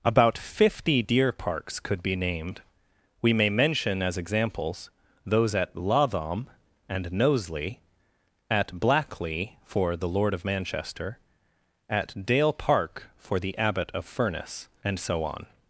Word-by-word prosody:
About 115 0 +6
fifty 165 - +3
deer 125 +3 +4
parks - - -5
could 95 -3 -4
be 95 0 +1
named: 90 -1 -3 0.6
we 115 -1 +5
may 105 -2 +5
mention 115 -5 +2
as 90 -1 0
examples 105 +4 -2 0.3
those 110 +1 +3
at 95 - 0
Lathom 105 - +1 0.4
and 95 -3 -5
Knowsley, 95 - +1 0.7
at 90 - 0
Blackley 85 - 0
for 90 -4 0
the 90 - -3
lord 100 +3 +1
of 85 - -11
Manchester, 95 -3 -4 0.7
at 95 - -3
Dale 145 +7 +4
Park - - 0
for 95 - -2
the 95 +1 -5
abbot 110 -2 0
of - - -4
Furness, - - -4
and 100 -3 -1
so 85 -2 -2
on. 80 - -6
100 Hz, 135 wpm, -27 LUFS, 90-115 Hz, 0.7 s, About